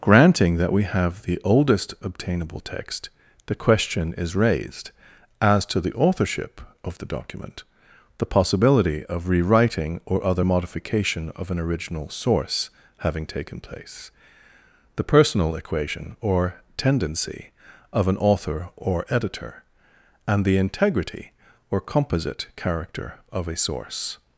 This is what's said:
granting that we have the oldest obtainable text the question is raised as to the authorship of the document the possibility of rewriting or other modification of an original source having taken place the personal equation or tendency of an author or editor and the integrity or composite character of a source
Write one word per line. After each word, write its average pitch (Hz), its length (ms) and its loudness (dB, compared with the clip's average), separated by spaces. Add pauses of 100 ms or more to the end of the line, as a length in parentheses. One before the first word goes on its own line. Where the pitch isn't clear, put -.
granting 104 560 6
that 87 160 2
we 101 80 2
have 90 420 -2
the 87 200 -2
oldest 120 580 4
obtainable 87 580 -6
text - 520 -10 (340)
the - 80 -4
question 101 640 2
is 85 180 -4
raised 95 540 0 (500)
as 104 280 4
to - 120 -2
the 85 140 -2
authorship - 680 0 (240)
of 85 140 -8
the - 80 -10
document - 580 -10 (540)
the - 80 -2
possibility 92 800 2
of 87 240 -6
rewriting 90 760 2
or - 180 -2
other 92 200 0
modification 90 920 0
of 90 200 -10
an 87 80 -2
original 82 500 -4
source - 600 -2 (280)
having 80 280 -4
taken - 320 -8
place - 540 -16 (840)
the - 80 -2
personal 95 540 4
equation 78 640 -6
or 90 400 0 (160)
tendency 101 720 -2 (400)
of 95 160 0
an 95 120 0
author 87 580 0
or 87 320 -2
editor - 560 -6 (640)
and 101 160 2
the 95 120 4
integrity 95 760 -2 (380)
or 98 100 0
composite 85 760 -2
character - 640 -6 (140)
of 87 160 -4
a 82 80 -6
source - 600 -6 (180)